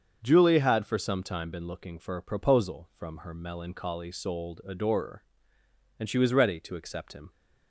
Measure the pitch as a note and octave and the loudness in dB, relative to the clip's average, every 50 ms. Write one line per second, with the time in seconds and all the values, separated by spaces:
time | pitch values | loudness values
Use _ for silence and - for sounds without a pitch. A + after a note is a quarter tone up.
0 | _ _ _ _ A2 A#2 D3+ F3+ F3+ E3+ E3 D#3 C#3 C3+ A#2+ A2 G#2+ - A2+ G#2 | _ _ _ _ 2 6 8 8 8 8 6 6 4 4 2 2 2 -2 -4 -4
1 | - - G2 F#2 F#2 - F#2+ E2+ E2 E2+ E2 F2 E2+ F2 E2+ - - F#2 E2+ E2+ | -2 -2 -2 -2 -2 -4 -6 -6 -4 -6 -6 -8 -8 -8 -8 -10 -10 -14 -14 -12
2 | - - F#2 F2+ - - G#2+ G2 - C#3 C3+ B2 G2+ F#2 D2+ C#2+ F2 _ _ _ | -8 -8 -8 -8 -6 -6 -8 0 4 6 6 6 4 0 -8 -10 -14 _ _ _
3 | E2+ E2 D#2+ D#2 - E2+ E2 E2 E2+ F2 E2+ E2+ F2 F2+ F2 - - F2+ E2+ E2+ | -10 -10 -10 -10 -12 -12 -10 -10 -8 -8 -8 -8 -8 -10 -10 -6 -6 -6 -6 -6
4 | F2 F2 F2 - - G2 F2 E2+ E2+ E2+ E2+ E2+ - F#2+ F#2+ F2+ G#2+ G#2+ A2 F#2+ | -8 -10 -12 -6 -6 -4 -4 -4 -6 -8 -10 -12 -10 -12 -6 -2 0 0 2 0
5 | C#2 G1+ - - _ _ _ _ _ _ _ _ _ _ _ _ _ _ _ _ | 0 -4 -12 -18 _ _ _ _ _ _ _ _ _ _ _ _ _ _ _ _
6 | A#2 - - B2+ B2+ A#2+ B2 C#3 B2+ G2+ F2 E2 - - F#2 E2+ - - - E2 | -8 -2 2 2 2 4 4 4 4 4 2 -6 -8 -8 -10 -10 -8 -8 -10 -10
7 | - _ - D#2 D2 - _ _ _ _ _ _ _ _ | -10 _ -16 -16 -16 -18 _ _ _ _ _ _ _ _